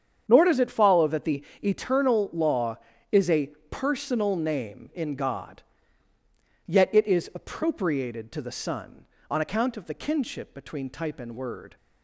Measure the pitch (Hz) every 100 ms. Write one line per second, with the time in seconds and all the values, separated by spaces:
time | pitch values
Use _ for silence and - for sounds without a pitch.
0 | _ _ - 247 359 254 254 - 208 180
1 | 151 151 160 139 - - 202 190 - 262
2 | 269 226 202 165 156 127 117 110 _ _
3 | _ 202 165 156 139 - _ - 277 285
4 | - 240 208 185 160 147 110 104 113 180
5 | 156 139 135 104 95 - _ _ _ _
6 | _ _ _ _ _ _ - 185 185 208
7 | 220 175 - - - - 330 - 180 143
8 | 123 117 113 156 117 - - 127 98 -
9 | _ _ _ 156 156 214 247 214 - -
10 | - 311 240 - 107 - - 147 135 -
11 | 160 151 120 117 131 98 98 - _ _